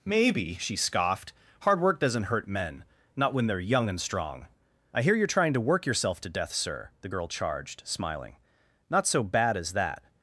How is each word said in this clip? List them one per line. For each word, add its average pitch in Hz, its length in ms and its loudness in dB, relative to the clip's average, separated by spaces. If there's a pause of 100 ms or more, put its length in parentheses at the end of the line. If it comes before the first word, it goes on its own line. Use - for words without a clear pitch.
"Maybe," 196 500 2
she 98 200 -6
scoffed. - 580 0 (280)
"Hard - 180 4
work 185 200 2
doesn't 120 240 2
hurt 107 240 -2
men. 87 380 -6 (300)
Not 135 180 0
when 123 140 2
they're 98 120 0
young 113 300 2
and 90 100 -4
strong." 76 480 -4 (460)
"I 120 80 0
hear 180 140 4
you're 214 120 2
trying 165 260 2
to 123 80 2
work 160 240 2
yourself 104 360 0
to 92 80 -8
death, 85 240 -4
sir," 65 360 -4 (120)
the 101 80 -10
girl 92 200 -4
charged, - 580 -6
smiling. 76 520 -6 (520)
"Not 185 180 2
so 135 160 2
bad 113 340 2
as 85 160 -6
that." 92 300 -2 (200)